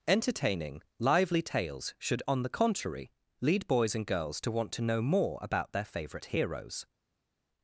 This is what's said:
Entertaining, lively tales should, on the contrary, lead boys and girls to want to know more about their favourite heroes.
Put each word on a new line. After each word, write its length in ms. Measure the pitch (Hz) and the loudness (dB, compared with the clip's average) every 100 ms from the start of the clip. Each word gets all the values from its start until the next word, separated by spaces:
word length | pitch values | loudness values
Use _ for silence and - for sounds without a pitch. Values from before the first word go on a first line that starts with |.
| - | 2
Entertaining, 720 | 202 247 - 123 92 76 69 _ _ | 2 2 0 0 0 -4 -8 _ _
lively 420 | 120 165 185 170 | 4 4 4 2
tales 500 | 165 120 82 67 - - | 0 -2 -2 -6 -10 -8
should, 240 | - 120 - | -2 -2 0
on 140 | 135 | 0
the 80 | 123 | 0
contrary, 600 | - 233 208 90 67 - _ _ _ | 2 2 2 -4 -6 -8 _ _ _
lead 260 | 127 202 - | 2 2 2
boys 280 | 123 113 | 2 2
and 120 | 113 104 | 0 0
girls 340 | 92 76 76 | 0 -2 -4
to 100 | 123 | -2
want 200 | 113 107 | -2 -2
to 100 | - | -2
know 180 | 113 113 | 0 0
more 380 | 123 190 120 73 | 2 2 2 -2
about 320 | 101 95 - | -2 -2 0
their 120 | 98 | -4
favourite 420 | 107 - 76 87 - | -4 -6 -6 -10 -4
heroes. 600 | - 107 71 53 - - _ _ _ _ _ _ _ | 0 0 -2 -6 -12 -12 _ _ _ _ _ _ _